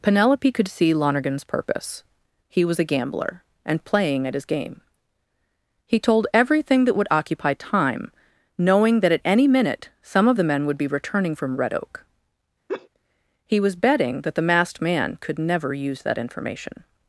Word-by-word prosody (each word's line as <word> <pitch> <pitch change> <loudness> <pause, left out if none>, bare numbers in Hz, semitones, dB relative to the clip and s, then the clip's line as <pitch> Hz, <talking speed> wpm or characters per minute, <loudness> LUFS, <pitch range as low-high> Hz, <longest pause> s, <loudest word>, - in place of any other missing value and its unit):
Penelope 245 +7 +4
could 225 -5 -1
see 170 -4 +1
Lonergan's 145 -2 -1
purpose. - - -6 0.5
He 180 - +1
was 170 0 -2
a - - +4
gambler 155 +4 -4 0.2
and 155 +1 -3
playing 145 -11 0
at 130 - -5
his 140 - -5
game. - - -6 1.0
He 230 - +1
told 225 -1 +3
everything 260 +2 +4
that 240 -4 +2
would 205 0 0
occupy 155 -2 0
time, - - -2 0.5
knowing 205 +5 +4
that 180 -3 +4
at 165 - +2
any 215 +11 +4
minute 260 -3 +1
some 195 +4 +2
of 250 -4 +3
the 185 - +2
men 145 -3 0
would 145 -1 -2
be 145 - -2
returning 155 +4 -2
from 135 -3 -5
Red - - -2
Oak. - - -8 1.4
He 215 -2 +1
was 200 -2 0
betting 205 - +1
that 160 - -5
the 165 - -1
masked 175 +1 +2
man 165 0 -1
could 155 0 -7
never 160 -4 -2
use 140 -1 -6
that - - -3
information. 120 +1 -9
175 Hz, 170 wpm, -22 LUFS, 145-220 Hz, 1.4 s, Penelope